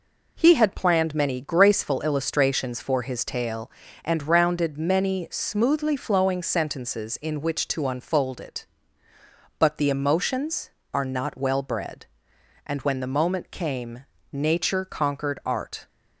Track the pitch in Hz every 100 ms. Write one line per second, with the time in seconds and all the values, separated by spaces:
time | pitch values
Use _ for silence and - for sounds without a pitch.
0 | _ _ _ - 330 269 214 - 180 165
1 | 160 147 143 127 - 170 202 202 - 135
2 | 156 143 - - 135 135 123 120 - 131
3 | 120 123 - 127 117 113 113 - - -
4 | - 165 143 170 175 175 165 143 165 190
5 | 196 190 170 - - 208 240 302 302 285
6 | - 190 190 180 - 180 156 139 120 117
7 | 110 - 156 151 160 160 - - 139 127
8 | - 151 131 127 - - - _ _ _
9 | _ - - - _ _ 156 - 143 139
10 | 139 165 - 254 302 - - _ _ 139
11 | 131 131 139 - 131 135 135 113 92 50
12 | - _ _ _ _ _ - 143 147 131
13 | 131 139 170 185 - - 165 131 120 120
14 | - _ _ 139 151 170 - 190 185 -
15 | 143 143 147 139 - 117 - - - _
16 | _ _